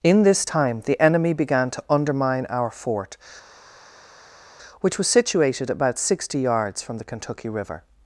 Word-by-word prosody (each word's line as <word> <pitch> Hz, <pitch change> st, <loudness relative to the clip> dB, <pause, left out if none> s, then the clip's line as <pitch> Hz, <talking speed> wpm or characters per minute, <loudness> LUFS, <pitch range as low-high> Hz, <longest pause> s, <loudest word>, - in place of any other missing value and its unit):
In 190 Hz, +6 st, +6 dB
this 195 Hz, -1 st, +5 dB
time 130 Hz, -8 st, -1 dB
the 140 Hz, -, 0 dB
enemy 165 Hz, +1 st, +5 dB
began 130 Hz, -5 st, 0 dB
to -, -, -9 dB
undermine 135 Hz, -3 st, +1 dB
our 120 Hz, -2 st, -2 dB
fort, -, -, -6 dB, 1.7 s
which 190 Hz, +1 st, 0 dB
was 195 Hz, -, +1 dB
situated 155 Hz, -, +3 dB
about 130 Hz, -4 st, -1 dB
sixty 155 Hz, -7 st, -1 dB
yards 115 Hz, -6 st, -1 dB
from 115 Hz, -2 st, -10 dB
the 110 Hz, -, -12 dB
Kentucky 115 Hz, 0 st, -10 dB
river. 105 Hz, -2 st, -8 dB
135 Hz, 150 wpm, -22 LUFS, 120-165 Hz, 1.7 s, In